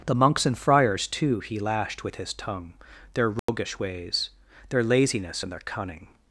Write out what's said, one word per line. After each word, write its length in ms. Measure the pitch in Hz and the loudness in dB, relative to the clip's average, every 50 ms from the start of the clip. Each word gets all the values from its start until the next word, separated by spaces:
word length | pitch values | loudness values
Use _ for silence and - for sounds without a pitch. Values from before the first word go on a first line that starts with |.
| - | -2
The 80 | - 127 | 0 4
monks 300 | 123 131 143 151 - - | 4 6 4 4 4 0
and 120 | 147 120 | 0 0
friars, 500 | - - - 139 143 135 110 95 92 - | 0 4 6 6 8 6 4 2 -2 -4
too, 320 | - - - 160 143 120 98 | -6 -4 -2 0 0 0 0
he 180 | - - 110 104 | -2 -6 -6 -4
lashed 440 | 101 107 110 107 101 - - - - | -2 -2 -2 -2 -2 -4 -6 -8 -8
with 120 | 98 - | -8 -8
his 180 | - 95 - - | -8 -10 -10 -10
tongue: 400 | - - - 101 92 87 85 - - - - - - - - _ | -10 -8 -8 -8 -8 -10 -14 -18 -20 -20 -20 -20 -20 -20 -6 _
their 160 | 131 117 110 | 0 0 2
roguish 500 | 104 110 _ - 117 107 98 - - | 0 -2 _ -4 -4 -4 -4 -6 -4
ways, 520 | - 104 95 90 90 87 - - - - - _ _ _ _ - - - - | -6 -6 -6 -6 -8 -6 -4 -4 -4 -4 -4 _ _ _ _ -20 -20 -10 0
their 140 | 135 127 117 | 0 2 4
laziness 600 | 113 123 131 139 131 - 107 92 85 82 - | 4 6 6 6 4 2 -2 -4 -6 -8 -8
and 100 | - 92 | -8 -8
their 80 | 87 - | -10 -10
cunning. 480 | - - - 104 98 92 82 78 - - _ _ _ _ | -10 -8 -8 -6 -8 -8 -10 -14 -18 -20 _ _ _ _